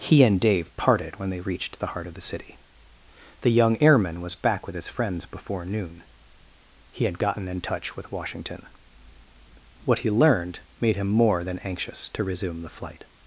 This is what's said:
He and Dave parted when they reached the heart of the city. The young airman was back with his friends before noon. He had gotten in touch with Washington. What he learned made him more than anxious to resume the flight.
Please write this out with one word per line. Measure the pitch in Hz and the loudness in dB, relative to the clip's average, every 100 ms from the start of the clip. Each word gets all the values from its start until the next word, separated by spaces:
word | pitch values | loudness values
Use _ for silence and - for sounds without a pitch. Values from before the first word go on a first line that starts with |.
He | - 151 | 6 6
and | 120 98 | 8 6
Dave | 110 95 82 - | 4 2 -2 -2
parted | - 113 80 - | 2 2 0 -8
when | 95 | -6
they | 92 | -4
reached | 92 87 - - | -4 -6 -6 -6
the | 92 | -8
heart | 90 85 | -6 -10
of | |
the | 87 - | -8 -6
city. | 85 - - _ _ - - - - - - | -8 -10 -20 _ _ -20 -20 -20 -20 -20 0
The | 127 | 4
young | 117 113 113 | 6 4 6
airman | 151 135 90 85 | 6 6 4 -4
was | 87 - | -8 -2
back | 120 101 | 0 0
with | - 87 | -6 -8
his | - | -8
friends | - 110 87 - | -4 -4 -4 -8
before | 87 - 95 87 | -12 -6 -6 -4
noon. | 107 87 85 - - - - - _ _ _ _ | -6 -6 -12 -20 -20 -20 -20 -20 _ _ _ _
He | - 113 | -2 -2
had | 87 | 0
gotten | 101 101 92 | -2 -2 -4
in | 92 | -6
touch | - 87 - - | -4 -6 -6 -12
with | - | -8
Washington. | 92 80 90 85 85 - - - - - - - - - - - - | -8 -8 -10 -10 -12 -14 -20 -20 -20 -20 -20 -20 -20 -20 -20 -20 -8
What | - 113 | 0 0
he | 117 | 2
learned | 107 156 101 90 87 - _ | 4 4 4 -2 -10 -18 _
made | 113 | 0
him | 98 98 | 0 0
more | 110 113 87 | 2 4 2
than | 87 92 | -2 -6
anxious | 101 90 - - - | -6 -6 -8 -8 -8
to | - | -4
resume | 95 90 92 82 | -4 -2 -4 -6
the | 82 | -10
flight. | - - - - _ | -12 -14 -14 -20 _